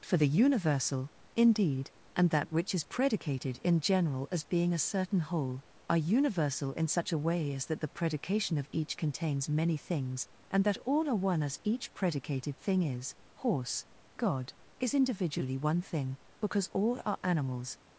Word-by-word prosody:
For 180 - +1
the 150 -3 +5
universal, 150 - +3 0.2
indeed, 205 - +4 0.2
and 175 -2 +5
that 150 +1 +1
which 170 +4 0
is 170 -5 +1
predicated 145 - -1
in 170 +1 +3
general 160 -7 +2
as 170 -4 -1
being 175 +1 +1
a 170 - 0
certain 190 +2 +1
whole, 145 -5 -3 0.2
are 170 - +3
universal 160 - +2
in 160 +3 -1
such 170 +3 0
a 160 - +2
way 160 -2 0
as 135 0 -4
that 160 - -2
the 155 - -4
predication 170 +2 -1
of 140 0 -4
each 160 -1 -2
contains 150 -2 -1
many 160 +1 +2
things, 130 -5 -3 0.2
and 195 0 +3
that 205 -2 +2
all 295 +4 +1
are 250 - +2
one 185 -5 +1
as 140 -1 -3
each 225 +4 -2
predicated 145 -5 -2
thing 190 -2 +1
is; 130 -3 -3 0.2
horse, 165 - -1 0.3
god, 130 -1 -1 0.3
is 255 +2 0
individually 185 - +1
one 155 +4 +1
thing, 135 -7 -4 0.2
because 205 -3 0
all 230 +6 0
are 205 - -1
animals. 130 -8 -1
160 Hz, 170 wpm, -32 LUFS, 140-195 Hz, 0.3 s, the